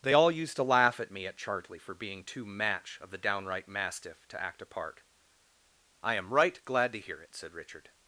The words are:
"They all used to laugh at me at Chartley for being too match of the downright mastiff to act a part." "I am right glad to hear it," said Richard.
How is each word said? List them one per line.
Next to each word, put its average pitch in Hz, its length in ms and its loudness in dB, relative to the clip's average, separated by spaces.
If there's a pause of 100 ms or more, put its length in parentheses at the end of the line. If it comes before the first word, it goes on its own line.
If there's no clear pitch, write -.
"They 135 120 4
all 165 180 8
used 160 260 -6
to 143 60 0
laugh 123 380 6
at 113 100 -6
me 95 160 -10
at - 100 -10
Chartley 92 420 -8
for 95 160 -12
being 95 280 -10
too 120 220 -12
match 104 560 -4
of 92 100 -18
the 95 60 -12
downright 95 500 -4
mastiff 92 640 -8
to - 120 -10
act 92 200 -8
a - 40 -12
part." - 380 -10 (1000)
"I 113 120 0
am 98 180 -4
right 165 320 4
glad 123 280 2
to 110 80 -8
hear 78 200 -12
it," 85 140 -20
said 82 180 -14
Richard. 80 380 -16 (160)